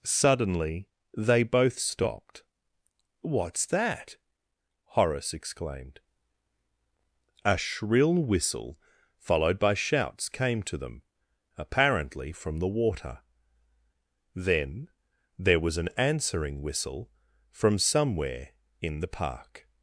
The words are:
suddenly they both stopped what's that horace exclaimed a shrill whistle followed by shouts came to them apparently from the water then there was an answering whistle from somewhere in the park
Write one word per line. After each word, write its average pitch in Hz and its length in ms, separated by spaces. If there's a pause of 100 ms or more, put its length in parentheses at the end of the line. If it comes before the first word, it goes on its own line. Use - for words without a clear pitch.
suddenly 92 840 (260)
they 120 280
both 123 360
stopped - 640 (760)
what's 104 460
that - 500 (680)
horace 80 500
exclaimed 67 680 (1400)
a 101 140
shrill 127 580
whistle 92 600 (400)
followed 82 400
by 104 160
shouts - 560
came 120 340
to - 140
them 62 260 (540)
apparently 82 760
from 78 260
the 87 100
water 101 560 (1120)
then 90 540 (480)
there 90 220
was 80 180
an 85 200
answering 87 640
whistle 71 480 (400)
from 104 300
somewhere 76 720 (300)
in 76 180
the 87 80
park - 600 (140)